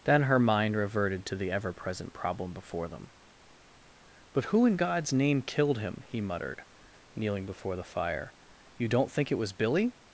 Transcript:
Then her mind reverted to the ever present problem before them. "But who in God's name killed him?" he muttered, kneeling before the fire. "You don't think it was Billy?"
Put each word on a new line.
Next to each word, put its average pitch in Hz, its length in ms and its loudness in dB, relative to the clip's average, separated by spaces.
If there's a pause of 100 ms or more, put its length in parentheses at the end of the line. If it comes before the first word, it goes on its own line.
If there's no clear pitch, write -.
Then 147 200 6
her 135 160 4
mind 107 360 4
reverted 101 520 0
to - 80 -4
the 95 160 -2
ever 98 220 -2
present 90 400 -8
problem 90 400 -4
before 85 340 -6
them. - 220 -14 (1200)
"But 135 120 0
who 233 200 4
in 226 100 4
God's 175 380 -2
name 139 280 4
killed 143 380 0
him?" 101 280 -6
he 113 140 -4
muttered, 85 400 -6 (540)
kneeling 101 300 -2
before 95 300 -6
the 90 80 -8
fire. 85 500 -4 (440)
"You 117 100 -2
don't 120 240 2
think 147 180 -2
it - 80 2
was 107 140 -4
Billy?" 160 420 0 (200)